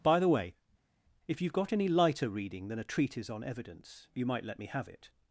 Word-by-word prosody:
By 160 Hz, +2 st, +8 dB
the 185 Hz, 0 st, +5 dB
way, 100 Hz, -, +3 dB, 0.7 s
if 160 Hz, +2 st, -3 dB
you've 175 Hz, -, 0 dB
got 195 Hz, +3 st, 0 dB
any 200 Hz, -3 st, +3 dB
lighter 165 Hz, -7 st, +5 dB
reading 100 Hz, -1 st, -7 dB
than 115 Hz, 0 st, -5 dB
a 110 Hz, -, -7 dB
treatise 125 Hz, -6 st, -1 dB
on 110 Hz, 0 st, -7 dB
evidence, 120 Hz, -2 st, -11 dB
you 125 Hz, -1 st, -2 dB
might 125 Hz, -2 st, -1 dB
let -, -, -8 dB
me -, -, -8 dB
have -, -, -5 dB
it." -, -, -19 dB
130 Hz, 225 wpm, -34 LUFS, 110-170 Hz, 0.7 s, By